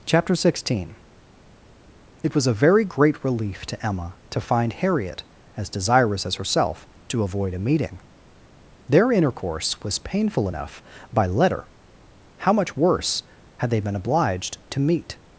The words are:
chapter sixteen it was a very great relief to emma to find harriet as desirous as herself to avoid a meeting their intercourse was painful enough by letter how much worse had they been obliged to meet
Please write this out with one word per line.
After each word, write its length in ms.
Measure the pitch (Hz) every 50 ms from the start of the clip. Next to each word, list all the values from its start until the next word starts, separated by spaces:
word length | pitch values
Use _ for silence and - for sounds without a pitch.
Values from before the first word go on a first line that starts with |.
| -
chapter 320 | - - 165 170 - 185
sixteen 600 | - - 175 - - - - 131 101 87 - - - - - - - - - - - - - - - - - - - - - - - - - - -
it 140 | - 151 -
was 120 | 151 120
a 60 | 127 113
very 300 | 101 143 160 190 220 226
great 400 | 180 - 131 143 156 147 - -
relief 420 | 135 123 110 110 101 92 - -
to 180 | - - - -
emma 320 | 110 98 90 85 87 - - - -
to 100 | - 131
find 320 | - - 127 117 117 117 -
harriet 500 | - - 190 185 139 98 87 - - - - - - - - -
as 140 | - 98 -
desirous 560 | - 101 92 104 120 131 123 107 101 92 -
as 100 | 101 -
herself 500 | - 95 - - 160 127 82 - - - - - - - -
to 120 | - 117
avoid 320 | 104 95 98 101 98 95 90
a 60 | 90
meeting 420 | 98 120 151 156 120 - - - - - - - - - - - - - - - - - - - - -
their 220 | 139 170 220 262
intercourse 720 | 247 196 165 131 - - - 90 78 78 - - - - -
was 160 | 107 - -
painful 500 | - - - 202 220 208 - - 107
enough 340 | 92 80 73 71 - - - - - - - - - -
by 140 | 117 101
letter 400 | 90 92 113 175 185 98 - - - - - - - - - - - - - - - -
how 160 | - - 185 208
much 240 | 220 175 - -
worse 460 | 127 156 185 139 - - - - - - - - - - - -
had 120 | - - 120
they 120 | 117 107
been 140 | 101 104 101
obliged 600 | 98 92 110 135 170 156 110 92 92 - - - - - -
to 100 | - 139
meet 400 | 139 151 175 147 - - - - - - -